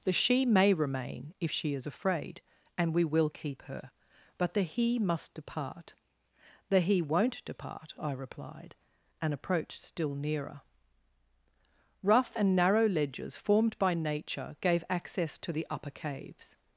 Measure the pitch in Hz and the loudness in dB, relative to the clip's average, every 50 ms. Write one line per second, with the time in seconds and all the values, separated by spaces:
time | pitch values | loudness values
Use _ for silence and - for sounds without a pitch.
0 | _ 190 180 - - - 247 254 269 254 220 190 190 202 196 156 151 139 135 131 | _ 0 0 2 2 4 4 4 4 4 6 6 6 6 4 4 2 -2 -2 -4
1 | 123 131 139 135 139 147 - _ 170 156 - - - 151 143 135 123 147 - - | -4 -6 -8 -8 -10 -12 -8 _ -4 -4 -2 -2 -2 -2 -4 -2 -6 -8 -12 -2
2 | - 190 180 151 143 - - - _ _ _ _ _ _ _ - 170 165 156 170 | -2 -2 -2 0 -4 -8 -12 -14 _ _ _ _ _ _ _ 0 0 2 2 2
3 | 170 151 147 160 156 151 - - - 147 135 - - - 135 - - 127 _ _ | 2 4 4 2 2 2 0 -4 -8 -8 -8 -8 -10 -10 -10 -10 -10 -14 _ _
4 | _ _ _ - _ _ _ - 180 175 - 202 185 156 - - 233 233 240 240 | _ _ _ -20 _ _ _ -2 -2 0 2 0 0 0 0 0 0 0 0 0
5 | 214 180 170 160 - - _ - - - - 156 143 - - 170 - - - _ | 0 0 0 -2 -4 -8 _ -12 -14 -8 -6 -6 -6 -6 -8 -12 -16 -18 -20 _
6 | _ _ _ _ _ _ _ _ _ - - _ _ _ 196 185 165 180 202 180 | _ _ _ _ _ _ _ _ _ -20 -20 _ _ _ 4 4 6 6 4 2
7 | 165 143 151 175 214 254 - - _ - 143 - 147 - - - - - - - | 4 2 2 2 2 2 -2 -4 _ -10 -10 -8 -10 -10 -10 -12 -14 -16 -10 -6
8 | - 147 135 127 131 127 - 147 139 135 - - - - - _ _ _ _ _ | -4 -4 -4 -4 -8 -10 -10 -12 -12 -12 -12 -14 -16 -16 -18 _ _ _ _ _
9 | _ _ _ _ - 156 147 - - - 185 165 - - - - - - _ - | _ _ _ _ -2 -2 -2 -2 -2 0 0 0 0 -4 -10 -12 -12 -10 _ -4
10 | 160 147 139 143 143 151 151 147 139 - - 143 _ _ _ _ _ _ _ _ | -2 -2 -2 -4 -2 -2 -2 -2 -4 -6 -10 -14 _ _ _ _ _ _ _ _
11 | _ _ _ _ _ _ _ _ _ _ _ _ _ _ _ _ _ _ _ _ | _ _ _ _ _ _ _ _ _ _ _ _ _ _ _ _ _ _ _ _
12 | - 196 208 247 254 - - - 208 190 185 180 175 185 208 220 226 214 185 156 | 4 6 6 6 4 2 -2 2 2 4 4 6 4 4 4 4 4 2 2 2
13 | 147 143 123 - - 139 - - - - 208 214 233 226 - _ 196 185 175 170 | 0 0 -2 -8 -8 -8 -10 -6 2 4 4 4 4 2 2 _ 0 2 2 0
14 | 156 151 151 147 - - - 143 127 131 147 _ - 180 170 170 - - 185 175 | 0 -2 -2 -4 -4 -6 -8 -8 -8 -10 -10 _ 2 2 2 2 2 0 -4 -4
15 | - - - - 170 151 - - - - 151 151 170 - - - - 143 - - | -2 -4 -4 -2 -2 -2 -4 -8 -8 -4 -4 -4 -4 -4 -6 -8 -8 -12 -12 -8
16 | - 151 139 135 - - - _ - - - _ _ _ _ | -8 -6 -6 -6 -10 -12 -14 _ -18 -20 -20 _ _ _ _